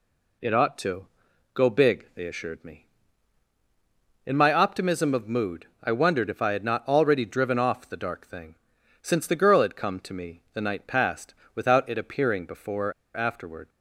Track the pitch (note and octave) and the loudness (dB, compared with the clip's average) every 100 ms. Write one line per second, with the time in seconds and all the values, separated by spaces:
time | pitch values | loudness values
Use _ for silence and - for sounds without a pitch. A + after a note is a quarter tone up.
0 | _ _ _ _ A2+ A2 C#3+ - G2+ F#2 | _ _ _ _ -2 0 0 -2 -6 -6
1 | F#2+ _ _ _ _ - B2+ G#2+ C3+ F#2 | -12 _ _ _ _ 2 2 6 4 4
2 | - - E2+ - E2+ D#2+ E2+ D2+ _ _ | -8 -10 -10 -8 -10 -12 -16 -20 _ _
3 | _ _ _ _ _ _ _ _ _ _ | _ _ _ _ _ _ _ _ _ _
4 | _ _ - C#3 D3 D3+ G3 - F3+ D#3+ | _ _ -4 4 4 6 2 2 -2 0
5 | D#3 C3 G#2 A#2+ G2+ E2 - _ - A#2 | 0 0 -2 -2 -2 -6 -16 _ -4 2
6 | E3+ D3 G#2+ - A2 G2+ G#2+ A#2 - C#3+ | 2 2 -2 -2 -2 -2 -2 -4 2 2
7 | D3 C#3+ A2+ B2+ B2+ B2 B2 G#2+ - F2 | 4 2 0 -2 0 0 0 -2 -8 -8
8 | F#2 E2+ - F2+ D#2+ - _ _ _ _ | -8 -8 -12 -16 -16 -20 _ _ _ _
9 | - E3+ - D#3+ G3+ F#3+ G#2 - G#2+ F#2 | -2 -2 0 2 6 6 4 -2 -6 -6
10 | - F#2 F2 E2 _ A2 G#2 G2 - C3 | -10 -10 -10 -14 _ -6 -4 -4 -2 0
11 | G#2 E2 - _ _ - B2 B2+ C3 A2+ | 0 -4 -16 _ _ -4 2 2 2 -8
12 | - - C3 G2+ E2 - - G2+ G2+ - | -6 -2 0 -2 -6 -12 -8 -4 -4 -8
13 | _ - A#2 - F2 D#2+ D#2+ _ | _ -6 -6 -6 -14 -14 -18 _